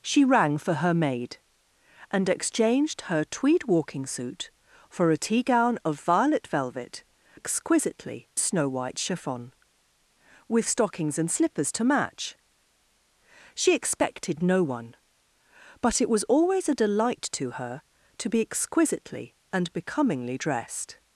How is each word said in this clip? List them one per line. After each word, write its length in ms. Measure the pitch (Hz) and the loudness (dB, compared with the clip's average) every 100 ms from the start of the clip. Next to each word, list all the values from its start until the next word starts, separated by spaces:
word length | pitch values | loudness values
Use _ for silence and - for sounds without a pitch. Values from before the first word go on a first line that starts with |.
She 240 | - 294 | 2 4
rang 320 | 269 247 156 151 | 6 6 4 0
for 180 | - | -2
her 180 | 147 175 | 0 2
maid 440 | 170 147 123 120 - _ _ _ _ _ - - | 2 0 -2 -8 -12 _ _ _ _ _ -20 -4
and 180 | 190 190 | -2 0
exchanged 720 | - - - 220 262 311 - | 0 -2 0 2 4 0 -4
her 220 | - 160 | -2 -2
tweed 420 | 151 - 269 349 | -2 0 2 2
walking 400 | 247 165 151 139 | 4 0 0 -8
suit 440 | 135 - 123 - - _ _ - - | -8 -8 -8 -10 -14 _ _ -20 -16
for 220 | - 170 | 0 2
a 60 | 156 | 2
tea 280 | - 226 | 0 0
gown 340 | 247 240 240 233 | 2 2 2 0
of 160 | 160 147 | -4 -2
violet 480 | - 175 269 302 - | 2 4 4 0 -2
velvet 560 | 151 127 123 120 - _ _ _ | -4 -2 -8 -12 -16 _ _ _
exquisitely 920 | - - - - 330 - - - 120 _ - | -14 -8 -6 2 2 2 -6 -12 -14 _ -4
snow 300 | - 185 139 | 0 0 0
white 300 | 131 127 - | -2 -6 -6
chiffon, 560 | - 180 - 123 123 _ _ _ _ _ _ _ _ - _ | -6 -6 -6 -8 -10 _ _ _ _ _ _ _ _ -20 _
with 200 | 233 220 | 0 2
stockings 500 | - 208 - 151 147 | 0 0 0 -2 0
and 120 | 165 | -2
slippers 420 | - 320 - 147 | 2 0 0 -4
to 120 | - | 0
match. 520 | 240 277 110 - - - _ _ _ _ _ _ _ _ _ - - | 2 2 0 -6 -12 -12 _ _ _ _ _ _ _ _ _ -20 -16
She 200 | - - | 0 2
expected 680 | 311 - - - - - 147 | 2 0 -2 -4 -4 -6 0
no 200 | 180 190 | 2 2
one 340 | 160 120 117 - _ _ _ _ _ - - - | 0 -4 -10 -20 _ _ _ _ _ -20 -20 -2
but 180 | 233 - | 0 2
it 80 | - | 2
was 160 | 214 | 0
always 460 | - 285 339 381 339 | 2 2 4 0 0
a 40 | |
delight 540 | 262 214 202 240 - - | 0 2 2 0 -2 -8
to 180 | - 131 | -6 -6
her 300 | - 123 127 _ _ _ - | -6 -10 -10 _ _ _ -10
to 140 | 220 | -2
be 100 | 233 | 0
exquisitely 960 | - - - - 320 - - 120 120 _ _ | 0 -4 -2 0 0 -2 -8 -12 -12 _ _
and 180 | 185 175 | -4 -2
becomingly 640 | 135 - - 277 135 120 131 | -6 -6 0 0 0 -4 -4
dressed. 600 | 160 123 - - - - _ | -2 -4 -4 -12 -12 -16 _